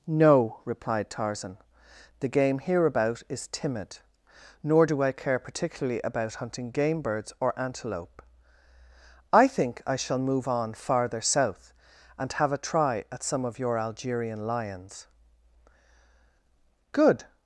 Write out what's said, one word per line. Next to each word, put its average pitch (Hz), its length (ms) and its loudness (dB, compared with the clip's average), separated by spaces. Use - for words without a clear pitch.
"No," 151 580 6
replied 110 440 -2
Tarzan; 104 480 -6
"the 135 80 -4
game 135 320 2
hereabout 131 720 0
is - 180 -8
timid, 117 520 -6
nor 156 220 6
do 147 160 0
I 135 100 2
care 131 280 -2
particularly - 640 -4
about 113 320 -4
hunting 123 360 -10
game 151 300 0
birds 110 380 -4
or 127 200 0
antelope. 113 640 -8
I 240 160 8
think 139 380 -2
I 131 100 0
shall 131 240 -4
move 131 280 -2
on 117 260 -2
farther 123 480 -2
south, - 520 -2
and 131 160 -6
have 147 180 2
a 143 60 -2
try 135 540 0
at 127 120 -10
some 131 220 -2
of 117 140 -6
your 120 180 -2
Algerian 113 680 -4
lions." 101 640 -6
"Good!" 285 340 4